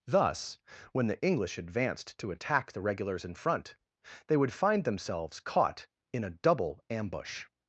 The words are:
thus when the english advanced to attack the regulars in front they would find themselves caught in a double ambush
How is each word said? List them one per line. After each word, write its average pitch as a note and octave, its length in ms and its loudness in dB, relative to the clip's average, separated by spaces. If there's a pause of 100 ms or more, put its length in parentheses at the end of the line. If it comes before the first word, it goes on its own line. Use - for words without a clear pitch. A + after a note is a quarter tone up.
thus B2 500 2 (360)
when B2 140 4
the - 120 0
english D3+ 380 2
advanced F#2 640 -2
to G#2 120 -4
attack C3 400 0
the G#2 80 -6
regulars G2 460 -2
in F2 80 -6
front D3+ 420 -2 (520)
they D#3 100 6
would C3+ 160 2
find G#3 320 2
themselves F#2 540 -4
caught - 480 0 (260)
in A#2 100 -2
a F2 120 -6
double G2+ 520 2
ambush G#2+ 560 -6 (240)